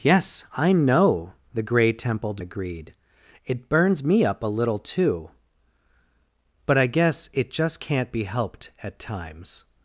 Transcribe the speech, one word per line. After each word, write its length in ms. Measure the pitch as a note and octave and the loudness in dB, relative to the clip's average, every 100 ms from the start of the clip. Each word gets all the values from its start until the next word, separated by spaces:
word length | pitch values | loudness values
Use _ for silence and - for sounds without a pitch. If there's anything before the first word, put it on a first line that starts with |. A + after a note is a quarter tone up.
"Yes, 420 | C3 F#3 - - - | 4 2 2 -8 -10
I 180 | - E3 | -2 2
know," 600 | F#3 C3+ C3+ F#3+ F2+ E2+ - _ | 4 4 4 4 2 -6 -18 _
the 80 | A2+ | -6
gray 300 | A2 A#2+ A2+ | 0 2 2
templed 500 | A2+ B2 A2 A2 G2+ | 2 -4 -4 -4 -8
agreed. 560 | F2+ G2+ F#2 E2 D2+ _ _ _ _ - - | -10 -8 -8 -8 -14 _ _ _ _ -18 -8
"It 220 | B2+ - | -8 0
burns 360 | D#3 F#3 E3 | 2 2 2
me 200 | C#3 G#3+ | 2 2
up 200 | D3+ G2 | 2 0
a 120 | A2 G#2+ | -4 0
little 220 | A#2 G#2 | 0 -2
too. 540 | - - F3 E2+ D#2 _ _ _ _ _ _ _ _ _ _ _ _ _ - | -4 0 0 0 -8 _ _ _ _ _ _ _ _ _ _ _ _ _ 0
But 100 | C3+ | 2
I 80 | B2+ | 4
guess 440 | D#3 E3+ C#3+ - | 2 2 0 -4
it 180 | - B2 | -4 -2
just 300 | - D#3+ - | -2 -2 -4
can't 320 | - C#3 B2+ | -2 -2 -2
be 100 | A2+ | -4
helped 480 | G2 A#2 G#2 - - _ | -4 -4 -6 -8 -20 _
at 160 | G#2 - | -12 -12
times. 640 | - G2 E2 D#2+ F2+ - _ _ | -10 -8 -10 -14 -14 -16 _ _